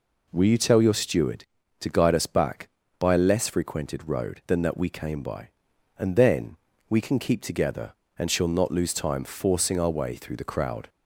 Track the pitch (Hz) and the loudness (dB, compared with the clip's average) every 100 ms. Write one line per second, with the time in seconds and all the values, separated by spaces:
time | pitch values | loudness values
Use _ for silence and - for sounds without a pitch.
0 | _ _ _ - 101 117 - 113 113 104 | _ _ _ 2 4 4 4 6 6 2
1 | - 90 67 57 - _ _ _ 82 - | -2 0 0 -4 -16 _ _ _ -4 4
2 | 85 82 - 95 71 - - _ _ _ | 4 4 0 0 -2 -6 -20 _ _ _
3 | 90 90 92 107 - 92 80 80 71 71 | 2 4 4 2 0 -4 -4 -6 -8 -10
4 | 78 65 53 50 - 87 85 - 87 - | -6 -6 -6 -10 -2 0 0 -2 -6 -4
5 | 78 76 64 50 - _ _ _ _ - | -8 -6 -8 -10 -14 _ _ _ _ -6
6 | 95 92 123 71 57 - _ _ _ 110 | 0 4 4 4 -4 -14 _ _ _ -2
7 | - 131 - 117 - 92 73 57 55 _ | 2 -2 0 -4 -4 -2 -2 -4 -12 _
8 | _ - 85 - 87 85 90 87 87 - | _ -6 -4 0 0 2 2 0 -2 -2
9 | 80 69 67 - 101 90 - 90 85 78 | -2 -4 -6 -2 0 0 0 0 0 -2
10 | 62 62 - 60 - - 69 57 - _ | -6 -8 -10 -10 -6 -4 -4 -6 -12 _